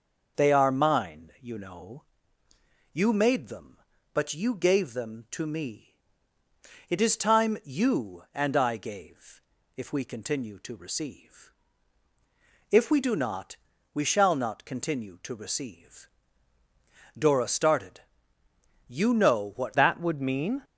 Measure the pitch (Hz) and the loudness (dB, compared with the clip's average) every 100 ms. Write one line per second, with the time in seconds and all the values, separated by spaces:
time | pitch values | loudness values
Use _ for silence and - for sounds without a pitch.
0 | _ _ _ - 143 143 135 131 151 139 | _ _ _ 2 6 6 6 4 4 4
1 | 92 78 82 - 120 110 95 87 90 139 | 0 -12 -20 -18 -12 -10 -10 -14 -16 -18
2 | _ _ _ _ _ _ _ _ _ 151 | _ _ _ _ _ _ _ _ _ 0
3 | 214 208 226 254 110 104 67 _ _ _ | 2 4 4 2 -4 -14 -14 _ _ _
4 | _ 151 147 147 226 202 175 196 151 117 | _ -4 -4 -4 -4 2 4 4 2 -4
5 | 113 113 117 - 156 156 139 107 _ _ | -6 -10 -12 -8 -6 -4 -8 -10 _ _
6 | _ _ _ _ _ _ - - _ 170 | _ _ _ _ _ _ -20 -20 _ 0
7 | 220 - 208 220 226 208 151 131 254 185 | 0 2 2 4 2 -2 -8 -2 0 0
8 | 104 90 - - 143 139 123 113 113 101 | -4 -14 -12 -4 0 2 0 -2 -8 -10
9 | 80 82 - - _ _ _ - 127 147 | -14 -20 -20 -20 _ _ _ -14 -6 -6
10 | 123 117 107 143 113 98 - 110 90 - | -6 -10 -4 -4 -4 -12 -14 -14 -10 -8
11 | 147 92 _ - - _ _ _ _ _ | -8 -12 _ -20 -20 _ _ _ _ _
12 | _ _ _ _ _ _ _ 208 240 302 | _ _ _ _ _ _ _ 4 4 0
13 | 254 196 120 95 - - _ _ _ 147 | 2 -2 -2 -4 -10 -20 _ _ _ -4
14 | 143 202 196 147 117 104 - 127 160 139 | -2 4 4 4 -2 -6 -10 -8 -4 -4
15 | 104 87 - 113 101 - 131 92 _ - | -6 -14 -12 -12 -8 -8 -8 -14 _ -20
16 | - _ _ _ _ _ _ _ _ - | -20 _ _ _ _ _ _ _ _ -20
17 | - 117 151 139 113 - 160 147 101 - | -20 0 2 2 0 0 2 2 -2 -20
18 | _ _ _ _ _ _ _ _ _ 123 | _ _ _ _ _ _ _ _ _ -2
19 | 226 233 180 113 101 98 120 - 147 - | 0 4 4 4 -2 -6 -2 2 2 2
20 | 170 147 131 135 170 269 - | -4 -2 -2 -2 -2 -6 -8